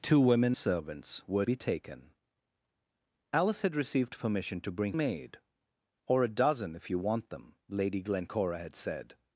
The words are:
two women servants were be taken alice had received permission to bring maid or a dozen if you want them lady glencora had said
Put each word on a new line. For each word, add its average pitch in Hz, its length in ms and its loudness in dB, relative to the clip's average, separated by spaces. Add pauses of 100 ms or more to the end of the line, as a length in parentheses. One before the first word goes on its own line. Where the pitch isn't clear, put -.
two 151 180 6
women 123 360 6
servants 78 720 -4
were 101 180 0
be 123 120 0
taken 76 540 -6 (1200)
alice 185 300 0
had 165 140 0
received 131 420 0
permission 101 420 -2
to 95 120 -6
bring 101 240 -2
maid 95 420 -4 (680)
or 131 160 4
a 120 60 2
dozen 113 480 0
if - 120 -14
you 90 100 0
want 107 320 -2
them 62 240 -14 (140)
lady 98 340 0
glencora 92 560 -2
had 82 180 -10
said 73 380 -8 (220)